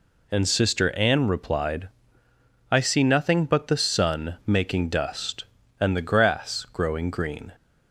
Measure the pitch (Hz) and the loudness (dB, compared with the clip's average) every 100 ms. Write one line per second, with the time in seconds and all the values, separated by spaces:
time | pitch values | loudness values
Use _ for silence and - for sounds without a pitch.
0 | _ _ _ 101 98 - 120 - 95 - | _ _ _ 0 0 2 0 2 0 2
1 | 110 139 120 87 - 76 76 80 95 _ | 2 2 2 -2 -2 -2 -2 -4 -8 _
2 | _ _ _ _ _ _ _ 131 131 151 | _ _ _ _ _ _ _ 0 2 2
3 | 135 139 147 170 151 151 - 147 - - | 4 2 2 0 2 0 0 -2 0 0
4 | 87 78 80 85 - 98 92 92 87 85 | 0 0 -6 -6 0 0 2 -2 0 -2
5 | 69 - - - - _ _ _ 98 90 | -4 -6 -10 -10 -20 _ _ _ 0 0
6 | 82 107 110 - - - - - 82 78 | 0 4 4 2 -8 -12 -10 -4 -2 -2
7 | 87 87 80 - - - _ _ _ | -4 -4 -6 -6 -14 -20 _ _ _